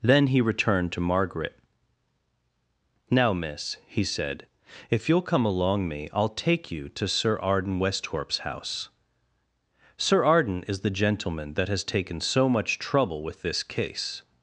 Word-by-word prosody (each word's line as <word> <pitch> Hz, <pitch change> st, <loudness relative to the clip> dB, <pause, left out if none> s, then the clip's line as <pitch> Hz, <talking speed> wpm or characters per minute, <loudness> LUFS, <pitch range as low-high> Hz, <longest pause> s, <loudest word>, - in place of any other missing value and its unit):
Then 135 Hz, +4 st, +7 dB
he 130 Hz, -1 st, +4 dB
returned 105 Hz, -6 st, +2 dB
to -, -, -4 dB
Margaret. 90 Hz, +1 st, -1 dB, 1.5 s
"Now, 125 Hz, -3 st, +5 dB
miss," 80 Hz, -5 st, -5 dB
he -, -, -2 dB
said, -, -, -4 dB, 0.4 s
"if 115 Hz, -1 st, 0 dB
you'll 170 Hz, +3 st, +5 dB
come 125 Hz, -9 st, +1 dB
along 95 Hz, -1 st, +1 dB
me 75 Hz, -1 st, -7 dB
I'll 105 Hz, +2 st, +1 dB
take 170 Hz, +9 st, 0 dB
you 75 Hz, -4 st, -8 dB
to 105 Hz, -, -4 dB
Sir 110 Hz, +4 st, +2 dB
Arden 95 Hz, 0 st, 0 dB
Westhorpe's 95 Hz, +1 st, -1 dB
house. -, -, -6 dB, 1.1 s
Sir 195 Hz, -, +4 dB
Arden 125 Hz, -, +4 dB
is 100 Hz, -1 st, -5 dB
the 105 Hz, -, 0 dB
gentleman 95 Hz, -7 st, -1 dB
that 95 Hz, -, 0 dB
has 100 Hz, -1 st, -1 dB
taken 90 Hz, -6 st, -3 dB
so 130 Hz, 0 st, +3 dB
much 110 Hz, -8 st, +1 dB
trouble 75 Hz, -1 st, 0 dB
with 80 Hz, -, -9 dB
this -, -, -1 dB
case." -, -, -4 dB
100 Hz, 150 wpm, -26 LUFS, 90-115 Hz, 1.5 s, Then